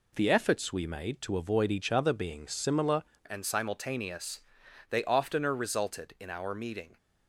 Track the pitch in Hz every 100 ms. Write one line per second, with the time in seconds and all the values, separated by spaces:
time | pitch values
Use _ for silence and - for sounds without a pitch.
0 | _ - 104 202 - 165 - 95 82 78
1 | 87 80 - 95 87 110 107 101 - 117
2 | 151 113 87 76 76 - - 147 151 151
3 | - _ - 101 95 107 110 104 135 131
4 | 98 87 - - _ - - - - 113
5 | - 127 139 156 147 131 113 113 104 -
6 | 80 - 95 87 95 101 117 104 80 -
7 | _ _